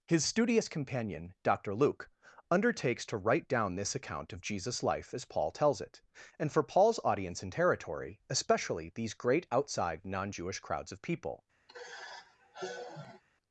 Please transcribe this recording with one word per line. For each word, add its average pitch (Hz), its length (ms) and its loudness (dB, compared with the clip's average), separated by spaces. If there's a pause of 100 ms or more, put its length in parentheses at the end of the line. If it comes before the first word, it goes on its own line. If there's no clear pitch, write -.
His 165 180 4
studious 226 420 4
companion, 107 760 -4
Doctor 101 320 2
Luke, - 340 2 (400)
undertakes 180 560 2
to 123 120 -6
write 110 300 2
down 107 280 2
this 101 180 -4
account 80 400 -6
of 92 80 -10
Jesus' 104 400 -4
life 82 320 0
as 127 160 -8
Paul 82 220 0
tells 147 280 2
it, - 220 -12 (360)
and 156 120 -2
for 156 140 4
Paul's 220 400 4
audience 98 380 0
and 92 100 -8
territory, 95 800 -2
especially 113 640 0
these 113 180 -4
great 139 400 2
outside 90 540 0
non 98 260 -4
Jewish 90 300 -6
crowds 73 320 -6
of 104 100 -14
people. 113 400 -6 (2000)